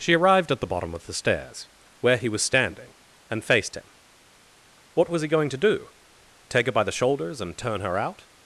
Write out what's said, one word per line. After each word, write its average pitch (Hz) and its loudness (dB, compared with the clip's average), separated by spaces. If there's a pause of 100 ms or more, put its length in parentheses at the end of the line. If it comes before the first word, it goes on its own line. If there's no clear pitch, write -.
She 170 4
arrived 180 4
at 135 0
the 90 -4
bottom 85 -4
of 82 -12
the - -12
stairs - -4 (300)
where 123 2
he 123 -4
was 107 -2
standing - -2 (360)
and 113 -6
faced 117 2
him. - -14 (1040)
What 175 4
was 170 -2
he 156 -4
going 156 2
to 131 -6
do? 190 0 (580)
Take 120 2
her 127 0
by 110 2
the 98 0
shoulders 139 -2
and 87 -8
turn 107 -6
her 95 -2
out 156 -6 (200)